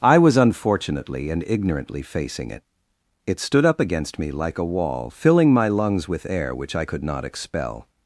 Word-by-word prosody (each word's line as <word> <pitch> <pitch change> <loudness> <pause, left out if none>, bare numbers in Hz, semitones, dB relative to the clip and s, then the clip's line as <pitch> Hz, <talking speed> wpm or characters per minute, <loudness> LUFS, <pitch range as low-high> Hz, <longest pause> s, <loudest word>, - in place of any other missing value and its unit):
I 160 - +9
was 165 -5 +7
unfortunately 95 - +1
and 85 +1 -3
ignorantly 90 -10 -3
facing - - -7
it. - - -13 0.6
It - - -2
stood 140 +3 +3
up 160 -1 +4
against 80 -6 -2
me 75 -2 -5
like 80 +3 -5
a 85 - -2
wall, 80 -9 -4
filling 160 -3 +6
my 115 -3 +4
lungs 105 -4 0
with - - -6
air 60 - -4
which 70 +2 -8
I - - -2
could 75 - -7
not 75 -3 -5
expel. - - -7
90 Hz, 185 wpm, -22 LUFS, 75-115 Hz, 0.6 s, I